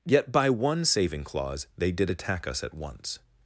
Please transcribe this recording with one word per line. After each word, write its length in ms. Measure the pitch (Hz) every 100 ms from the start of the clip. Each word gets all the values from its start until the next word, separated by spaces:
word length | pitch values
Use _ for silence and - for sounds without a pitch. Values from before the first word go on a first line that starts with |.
Yet 260 | - 139 127
by 180 | 139 135
one 360 | 117 139 165
saving 380 | 165 107 87 76
clause 440 | 71 76 67 69 - -
they 140 | 87
did 180 | 87 92
attack 380 | 92 - 92 -
us 160 | -
at 100 | -
once. 460 | 78 76 50 - - _ _